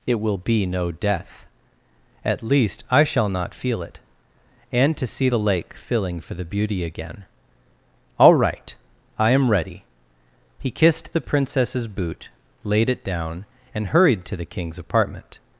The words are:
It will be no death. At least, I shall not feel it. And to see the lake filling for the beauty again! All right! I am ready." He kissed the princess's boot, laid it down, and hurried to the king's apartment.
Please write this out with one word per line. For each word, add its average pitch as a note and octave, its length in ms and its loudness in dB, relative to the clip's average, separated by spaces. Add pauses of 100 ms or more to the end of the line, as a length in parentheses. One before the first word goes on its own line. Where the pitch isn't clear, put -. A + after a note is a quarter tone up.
It A#2+ 140 0
will G#2 180 0
be G#2+ 280 0
no F2+ 260 -2
death. F2+ 540 -4 (800)
At A2 180 -2
least, A#2 460 0
I C#3 140 4
shall A#2 240 0
not F2+ 260 -4
feel A#2 280 -4
it. - 180 -12 (720)
And C3+ 240 2
to C3 100 -2
see C3 220 0
the B2 140 2
lake G2+ 360 0
filling F#2 440 -2
for - 140 -10
the F2 120 -6
beauty G2+ 380 -2
again! E2 420 -8 (960)
All D#3 160 10
right! - 400 -2 (420)
I A2 140 2
am C3+ 180 2
ready." F2+ 360 -2 (760)
He B2+ 120 -2
kissed - 420 2
the E3 80 0
princess's B2+ 680 -2
boot, F2+ 420 -6 (340)
laid G#2+ 260 2
it B2+ 140 -2
down, E2+ 420 -4 (280)
and G#2+ 140 -4
hurried D3 380 4
to F#2+ 100 -4
the E2+ 100 -6
king's E2 320 -8
apartment. - 640 -4 (200)